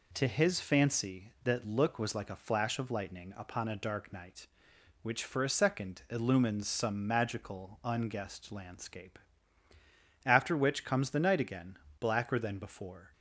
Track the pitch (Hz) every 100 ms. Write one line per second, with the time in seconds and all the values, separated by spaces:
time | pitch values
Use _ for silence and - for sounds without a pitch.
0 | _ - 131 135 165 180 - 143 143 -
1 | 101 92 101 _ 123 123 107 110 120 -
2 | 107 110 98 98 - 107 110 - 127 113
3 | 95 90 90 104 113 120 110 107 110 104
4 | - 95 90 - - _ _ - - _
5 | 110 113 - 131 135 - 202 - 95 90
6 | - 120 117 131 120 104 101 - 113 101
7 | 101 117 117 113 - 95 95 98 120 117
8 | 113 104 98 - - 101 90 90 - 92
9 | 87 - _ _ _ _ _ - _ _
10 | _ _ 131 123 - 160 135 143 - 131
11 | 135 147 180 185 120 92 87 92 - -
12 | 117 113 120 123 107 101 98 - 95 90
13 | 90 _